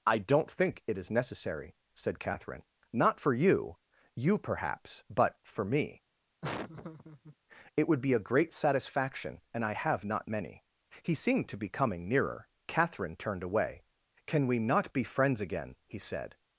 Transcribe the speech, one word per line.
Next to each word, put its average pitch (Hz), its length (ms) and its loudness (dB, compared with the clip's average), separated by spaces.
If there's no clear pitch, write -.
"I 113 100 4
don't 135 320 4
think - 380 -2
it 101 100 -2
is 92 140 -8
necessary," 95 640 -2
said 92 240 -4
Catherine. - 460 -6
"Not 170 300 2
for 143 140 2
you 123 460 2
you, 165 240 2
perhaps, - 720 -6
but 101 320 4
for - 220 -4
me. 120 380 -2
It 151 100 4
would 151 140 4
be 131 140 2
a 107 140 0
great 139 240 2
satisfaction, 135 880 -2
and 113 120 -2
I 107 100 -2
have 110 300 -2
not 104 220 -2
many." 92 380 -6
He 170 100 2
seemed 240 360 0
to 104 120 -6
be 98 60 -4
coming 92 400 -2
nearer; 92 400 0
Catherine 101 480 -2
turned 92 300 -4
away. 92 400 0
"Can 143 220 2
we 123 100 4
not 135 340 2
be 127 120 0
friends 135 360 2
again?" 78 360 -6
he 107 120 -10
said. - 360 -6